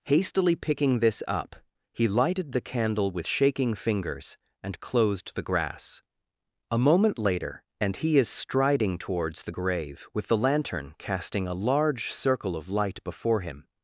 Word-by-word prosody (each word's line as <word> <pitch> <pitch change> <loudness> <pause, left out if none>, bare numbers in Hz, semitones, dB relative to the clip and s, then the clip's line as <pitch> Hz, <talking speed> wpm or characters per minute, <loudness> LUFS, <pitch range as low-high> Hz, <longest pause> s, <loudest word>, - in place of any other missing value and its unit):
Hastily 175 +3 +4
picking 140 -6 +1
this 115 -1 +4
up, - - -3 0.4
he 115 -1 +1
lighted 145 - +1
the 125 - +1
candle 110 -5 -1
with 90 -2 -5
shaking 135 +1 +2
fingers 95 -9 -3 0.2
and 95 -2 -7
closed 105 -6 0
the - - -2
grass. - - -2 0.7
A 115 - 0
moment 170 - +5
later, 100 -5 -2 0.2
and 100 -2 0
he 160 +3 +2
is 130 -5 +6
striding 135 -9 +2
towards 85 -3 -4
the - - -7
grave 90 -6 -4
with 105 - -4
the 115 - +3
lantern 130 - -1
casting 95 0 -2
a 90 - -3
large 130 +7 +1
circle 125 -9 0
of 80 +3 -10
light 100 -1 -2
before 115 -2 -1
him. 75 -5 -10
110 Hz, 155 wpm, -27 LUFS, 95-135 Hz, 0.7 s, is